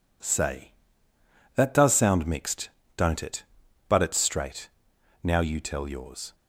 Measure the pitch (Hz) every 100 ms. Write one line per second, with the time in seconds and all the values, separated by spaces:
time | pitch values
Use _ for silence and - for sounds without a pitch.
0 | _ _ - - 73 65 - _ _ _
1 | _ _ _ _ _ - 131 - 143 -
2 | 107 92 80 76 - - - _ _ -
3 | 85 80 - - _ - _ _ _ 98
4 | 82 - - - 69 - - _ _ _
5 | _ _ 87 85 82 78 - 73 73 67
6 | 64 64 - _